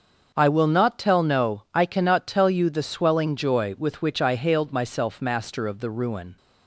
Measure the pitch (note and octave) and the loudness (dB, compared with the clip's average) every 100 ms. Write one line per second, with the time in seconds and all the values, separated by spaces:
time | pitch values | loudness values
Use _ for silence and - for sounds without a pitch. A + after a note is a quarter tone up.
0 | _ _ _ - D3 D3+ D#3 E3 A#3 - | _ _ _ 2 4 4 4 4 2 0
1 | G#3 F3+ D#3+ C#3 A#2 G#2+ _ D#3+ F3+ G3 | 2 2 2 2 0 -4 _ -2 0 0
2 | F3+ F3+ - G3+ F#3+ F3+ F3 D#3 D3 - | 2 2 0 2 2 2 0 -2 -6 0
3 | E3+ D#3+ D3+ C#3+ C#3 B2 G#2 G2 D3+ - | 0 2 -2 -2 0 0 0 -4 -6 -2
4 | D#3+ - C3+ B2+ D#3+ D#3 D3+ C3+ B2 - | -4 0 -2 0 0 0 0 -4 -4 -4
5 | A2+ - B2+ A#2+ - - G#2+ G2+ A#2 A2 | -4 -4 -4 -4 -6 -6 -6 -6 -8 -4
6 | B2 G2+ F2 F2 _ _ | -4 -6 -10 -18 _ _